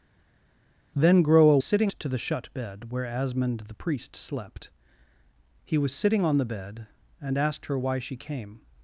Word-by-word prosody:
Then 175 +4 +7
Groa 155 -2 +7
sitting 205 +2 +2
to 155 - -7
the 130 -1 -2
shut - - -4
bed 115 -2 -9
where 125 +1 -3
Asmund 125 -2 -3
the 110 - -13
Priest 145 0 -5
slept. - - -8 0.9
He 155 - -2
was 140 -2 +1
sitting 205 +5 +2
on 150 -3 +3
the 135 - 0
bed 110 0 -9 0.3
and 135 -1 -3
asked 150 +1 -1
her 140 -2 -2
why 130 0 -1
she 130 +1 -7
came. 120 -6 -9
135 Hz, 165 wpm, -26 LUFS, 120-150 Hz, 0.9 s, Then